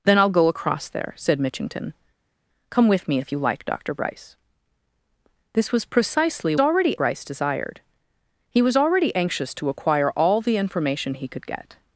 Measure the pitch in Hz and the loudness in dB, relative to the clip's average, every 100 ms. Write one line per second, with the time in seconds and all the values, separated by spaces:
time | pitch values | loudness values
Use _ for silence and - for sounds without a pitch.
0 | - 202 202 180 165 - 156 151 - - | 6 4 4 4 2 2 -4 -4 -6 -8
1 | - - - 143 135 - - - 156 - | -8 -4 0 0 0 -4 -8 -6 -10 -12
2 | _ _ _ _ _ _ _ - 233 190 | _ _ _ _ _ _ _ 2 4 4
3 | - 135 135 143 131 - - - - 147 | 2 -2 -2 -2 -2 -2 -6 -6 -6 -4
4 | - - - _ _ _ _ _ _ _ | -6 -8 -20 _ _ _ _ _ _ _
5 | _ _ _ _ _ - 220 240 - 247 | _ _ _ _ _ -2 0 -2 2 0
6 | 220 - 330 - 160 151 285 349 339 - | 2 0 0 0 0 2 2 2 0 0
7 | 131 139 - 139 143 135 50 - _ _ | -2 -2 -10 -4 -4 -2 -6 -12 _ _
8 | _ _ _ _ _ 247 247 254 302 370 | _ _ _ _ _ 0 2 2 2 2
9 | 311 180 175 - 135 - 143 - - 147 | 0 0 -2 -4 -8 -4 -6 -2 0 2
10 | 143 - 165 208 226 214 196 180 147 143 | 0 2 0 2 0 -2 -2 -2 -4 -4
11 | 139 135 131 - - - - - _ | -6 -8 -8 -10 -10 -12 -12 -20 _